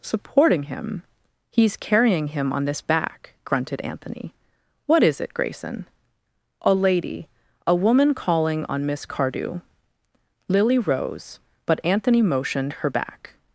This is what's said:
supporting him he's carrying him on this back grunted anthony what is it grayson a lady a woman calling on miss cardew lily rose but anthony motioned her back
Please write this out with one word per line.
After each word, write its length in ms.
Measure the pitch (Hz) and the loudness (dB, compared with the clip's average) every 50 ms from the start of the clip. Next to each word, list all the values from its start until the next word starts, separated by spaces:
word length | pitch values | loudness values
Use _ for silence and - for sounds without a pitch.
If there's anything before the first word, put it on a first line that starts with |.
supporting 600 | - - - 208 _ - - 269 320 311 196 147 143 | -4 -4 -6 -6 _ 2 4 4 6 6 4 2 -2
him 400 | 143 - - - - - 170 - _ _ _ _ _ _ _ _ _ | -6 -8 -8 -8 -8 -8 -10 -12 _ _ _ _ _ _ _ _ _
he's 260 | _ - 226 214 - | _ 2 2 2 0
carrying 520 | - - - 208 214 247 240 190 160 151 147 | -6 -4 0 2 2 4 2 2 0 -2 -4
him 220 | 151 147 139 139 | -4 -4 -2 -2
on 140 | - 139 143 | -2 -2 -2
this 160 | 143 143 - | -2 -4 -6
back 540 | _ - 156 160 - - - _ - - _ _ _ | _ -2 0 0 0 -4 -10 _ -20 -20 _ _ _
grunted 360 | - 143 131 127 - 139 - | -2 -2 -2 -2 -4 -8 -8
anthony 520 | - - 160 156 - - - - - 160 _ _ _ _ _ _ _ _ _ _ _ | -6 -8 -10 -10 -10 -12 -10 -10 -12 -14 _ _ _ _ _ _ _ _ _ _ _
what 160 | - 320 330 | 2 4 6
is 180 | 247 160 139 - | 6 4 4 0
it 140 | - - _ | -6 -6 _
grayson 540 | - - - - - - 76 - - 180 _ _ _ _ _ _ _ _ _ _ _ _ _ _ _ | -4 -4 -4 -4 -8 -10 -8 -8 -10 -12 _ _ _ _ _ _ _ _ _ _ _ _ _ _ _
a 100 | - 202 | 2 2
lady 560 | 196 190 190 190 185 180 - - - 165 165 _ _ _ _ _ _ _ _ | 2 4 2 2 2 0 -2 -4 -10 -10 -12 _ _ _ _ _ _ _ _
a 80 | - 180 | 0 2
woman 400 | 175 185 220 247 262 285 294 269 | 2 4 4 4 4 4 4 2
calling 500 | - - - 170 165 160 160 156 156 151 | 0 0 0 2 2 2 0 0 -2 -4
on 200 | - 139 143 143 | -4 -4 -4 -2
miss 180 | 147 147 143 - | -4 -4 -6 -8
cardew 560 | - - - 139 131 127 - 78 - - 175 - _ _ _ _ _ _ _ _ _ _ _ _ _ _ _ _ - | -10 -2 -2 -2 0 0 -4 -6 -6 -6 -10 -12 _ _ _ _ _ _ _ _ _ _ _ _ _ _ _ _ 0
lily 300 | 185 196 208 240 262 254 | 2 2 4 4 2 2
rose 600 | 202 160 135 - - 65 - 82 - - - - _ _ _ _ _ | 2 0 0 0 -2 -6 -6 -10 -14 -16 -20 -20 _ _ _ _ _
but 180 | - 160 - - | -2 -2 0 2
anthony 380 | 165 190 214 - 254 240 233 | 0 0 2 2 2 2 4
motioned 520 | 226 185 143 131 135 - - 139 135 143 - | 4 2 2 0 -2 -2 -2 -2 -2 -4 -4
her 160 | - - | -2 -4
back 480 | 143 127 120 - - - _ - - _ _ _ _ | -2 -2 -2 -4 -4 -12 _ -20 -20 _ _ _ _